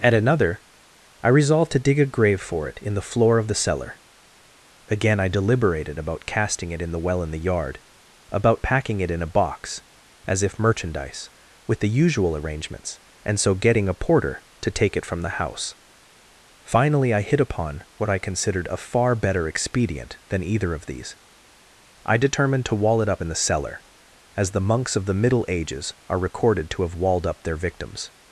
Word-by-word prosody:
At 120 -1 +7
another, 110 0 +3 0.6
I - - +1
resolved 150 +5 +6
to 140 - +4
dig 140 +3 +3
a 145 - +6
grave 110 -7 +3
for - - -5
it - - -12
in 105 0 -4
the 100 - -3
floor 115 +1 +4
of 110 -1 0
the 105 - -1
cellar. - - -1 0.9
Again, 105 0 +2
I 95 - +2
deliberated 95 - +1
about 80 0 -7
casting 105 -5 -1
it 85 +1 -7
in 85 -1 -6
the 85 - -4
well 90 +1 -1
in 85 - -5
the 80 0 -7
yard, 85 -1 -3 0.5
about 115 +2 +3
packing 130 -5 +1
it 90 -2 -1
in 85 0 -3
a 85 - -3
box, 80 - -1 0.4
as 95 +1 0
if 100 0 -1
merchandise, 90 - -2 0.4
with - - -1
the 105 - +2
usual 115 - +3
arrangements, 75 0 -8 0.2
and 105 -1 -1
so 100 -1 +5
getting 110 +1 +3
a 90 - 0
porter - - +1 0.2
to - - -1
take - - +1
it - - -3
from 90 -1 -6
the 85 - -4
house. - - -4 0.9
Finally 140 -4 +3
I 105 - +3
hit 145 +8 +1
upon 85 - -2
what 105 - -2
I 100 - +2
considered 95 -1 -2
a 90 - -3
far 125 +4 +1
better 95 -7 0
expedient 120 - -2
than 100 -3 -2
either 95 -2 -1
of 75 - -10
these. - - -10 0.9
I 110 - +4
determined 135 0 +2
to 115 - 0
wall 110 +2 +3
it 105 - 0
up 95 -2 -1
in 85 - -5
the 80 - -6
cellar, - - 0 0.5
as 100 -2 0
the 100 - 0
monks 115 +6 +1
of 105 -3 -1
the 100 - 0
middle 120 +3 +3
ages 85 -4 -4
are 95 - 0
recorded 95 -2 0
to - - -3
have 90 -1 -3
walled 90 0 0
up - - -4
their 80 -1 -4
victims. - - -7
100 Hz, 195 wpm, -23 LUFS, 90-115 Hz, 0.9 s, At